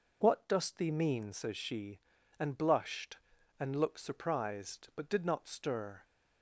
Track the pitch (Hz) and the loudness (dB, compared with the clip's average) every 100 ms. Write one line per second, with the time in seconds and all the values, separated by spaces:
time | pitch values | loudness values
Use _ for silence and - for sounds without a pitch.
0 | _ _ 214 - - 190 - - 170 156 | _ _ 6 6 0 0 0 -2 -2 2
1 | 160 123 104 98 117 101 - 117 101 101 | 2 2 -2 -4 -6 -4 -6 -6 -6 -12
2 | _ _ _ _ 147 131 160 139 - - | _ _ _ _ -4 0 4 4 2 -8
3 | - - _ - _ _ 135 139 156 - | -10 -14 _ -20 _ _ -4 0 0 0
4 | - - 170 147 107 104 98 - - - | -10 -4 -2 0 -2 -4 -8 -12 -10 -10
5 | 147 202 175 156 - - 151 120 104 98 | -2 0 2 -2 -2 -6 -2 -2 -4 -12
6 | - _ _ _ | -20 _ _ _